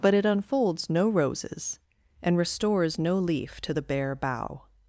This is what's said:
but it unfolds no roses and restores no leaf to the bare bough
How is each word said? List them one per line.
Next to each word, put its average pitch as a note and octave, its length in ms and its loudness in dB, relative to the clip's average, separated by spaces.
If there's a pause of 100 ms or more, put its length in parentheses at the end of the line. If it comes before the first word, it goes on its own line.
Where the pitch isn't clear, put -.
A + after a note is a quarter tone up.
but G3 120 6
it G3+ 120 4
unfolds G3+ 640 0
no E3+ 180 4
roses - 720 -2 (440)
and F3 140 2
restores F3 600 0
no E3 200 0
leaf F3 440 -2
to - 120 -6
the D3 100 -2
bare C#3 340 -4
bough C3 480 -6 (240)